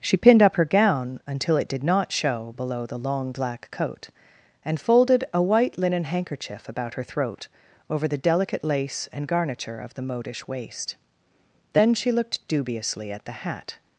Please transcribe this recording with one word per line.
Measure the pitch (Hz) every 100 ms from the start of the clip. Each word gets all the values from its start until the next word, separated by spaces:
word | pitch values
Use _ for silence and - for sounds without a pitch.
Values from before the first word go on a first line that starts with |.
She | - 180
pinned | 240 233
up | 202
her | -
gown | 156 190 214 139 123 131 -
until | 135 -
it | 151 -
did | 135
not | 147 190 -
show | - 147 117 113 123
below | 127 123 120
the | 123
long | 131 139 131
black | 127 127 120 -
coat, | - 147 - - _ _ _ _ _
and | 160 160
folded | - 233 247 254 -
a | 180
white | 180 220 247 -
linen | 180 175
handkerchief | 147 180 180 143 - 104 -
about | 120 120
her | 123
throat | 127 - 127 98 - _ _ _ _
over | 156 147
the | 139
delicate | 170 170 190 -
lace | 156 143 139 - -
and | 143 143
garniture | 170 165 123 - 113
of | 120
the | -
modish | 131 123 120 120 -
waist. | 131 113 - - - _ _ _ _ _ _ _
Then | 208 220
she | 233 247
looked | 233 226 - -
dubiously | 151 127 113 - - 107
at | 101 -
the | 117
hat. | 180 107 - - _